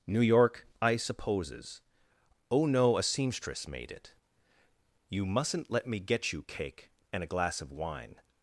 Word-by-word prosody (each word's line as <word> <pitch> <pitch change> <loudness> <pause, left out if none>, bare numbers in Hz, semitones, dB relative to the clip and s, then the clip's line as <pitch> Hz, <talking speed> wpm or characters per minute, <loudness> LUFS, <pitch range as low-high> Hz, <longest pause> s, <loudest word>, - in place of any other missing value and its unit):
New 110 +6 +2
York, 120 0 +6
I 115 0 +5
supposes" 100 - -4 0.7
"Oh, 150 - +5
no, 125 -4 +5
a - - +1
seamstress 130 -4 -1
made 60 -2 -10
it. - - -16 0.9
You 95 +1 -2
mustn't 135 - -1
let 120 +1 0
me 110 -4 -3
get 110 +3 0
you 75 -3 -8
cake - - -10 0.2
and - - -3
a - - -6
glass 90 -2 -1
of 70 -5 -12
wine." 75 -1 -8
115 Hz, 155 wpm, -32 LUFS, 90-120 Hz, 0.9 s, York